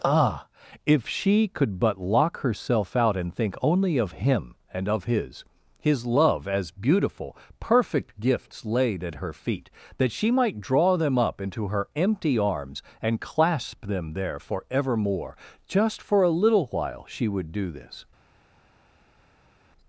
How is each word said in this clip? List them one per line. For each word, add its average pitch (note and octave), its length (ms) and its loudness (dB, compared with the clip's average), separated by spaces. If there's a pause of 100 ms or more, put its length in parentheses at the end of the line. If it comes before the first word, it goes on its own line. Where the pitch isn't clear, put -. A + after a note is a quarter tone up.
Ah! C3+ 440 2 (360)
if D3 240 2
she G#3 400 2
could G#2 320 -2
but G2+ 200 0
lock A2 400 0
herself A2+ 560 -2
out A#2 200 2
and F2 200 -4
think G#2+ 260 -2
only F3 380 2
of G2+ 140 -2
him G#2 440 -2 (160)
and F#2+ 160 -4
of G#2 160 -2
his E2+ 400 -2 (340)
his C3+ 280 0
love, A#2 420 2
as G2 240 -2
beautiful, A2 640 0 (220)
perfect - 640 0
gifts A#2 440 -2
laid A2 400 0
at E2 120 -6
her E2 180 -6
feet, - 360 -6 (280)
that B2+ 140 2
she A3+ 200 0
might A#3+ 280 0
draw E3 380 2
them C#3+ 200 2
up A2 220 0
into G2 280 -4
her G2+ 280 -2
empty E3 420 0
arms D2+ 440 -2 (200)
and A2+ 180 0
clasp - 680 -2
them F2+ 260 -4
there E2 280 -4
for - 300 -6
evermore. G#2 680 0 (300)
Just G#3+ 340 0
for G3+ 200 2
a F3 80 4
little F#3 380 2
while C#2+ 380 -4
she - 220 -2
would F#2 240 -2
do F#2+ 180 -2
this. - 360 -14 (1800)